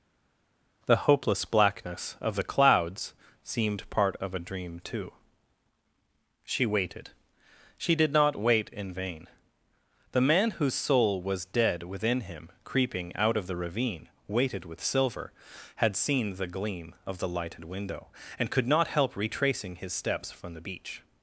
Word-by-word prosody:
The - - +4
hopeless 130 -10 +4
blackness 100 -2 +1
of 110 - -2
the 100 - 0
clouds 95 -9 +4 0.3
seemed 105 -3 -2
part 100 -3 +2
of 95 -1 -6
a 95 - -2
dream, 90 -1 -8
too. - - -6 1.3
She 130 - +1
waited. 105 -5 -2 0.7
She 170 - +2
did 155 -2 +3
not 150 -1 +5
wait 110 0 +3
in 100 -2 -8
vain. 90 -3 -6 0.9
The 125 - +4
man 175 - +5
whose 145 -9 0
soul 110 -9 +3
was 95 -1 -3
dead 95 -4 +1
within 110 +8 -1
him, 85 -8 -12
creeping 120 -10 -1
out 110 +2 +3
of 105 -4 -1
the 90 -1 -5
ravine, 90 +1 -3 0.2
weighted 115 -3 0
with 80 -2 -12
silver, 135 -3 0 0.4
had 110 -4 +2
seen 115 -10 +1
the 95 -1 -3
gleam 90 -2 -6
of 95 -1 -6
the 90 - -2
lighted 85 -2 -6
window, 95 +4 -7 0.3
and - - -1
could 125 -2 +1
not 155 +4 +4
help 145 -8 +1
retracing 110 -2 -1
his 90 0 -7
steps - - -2
from 85 - -12
the 80 - -12
beach. 95 0 -9
100 Hz, 155 wpm, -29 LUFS, 90-125 Hz, 1.3 s, not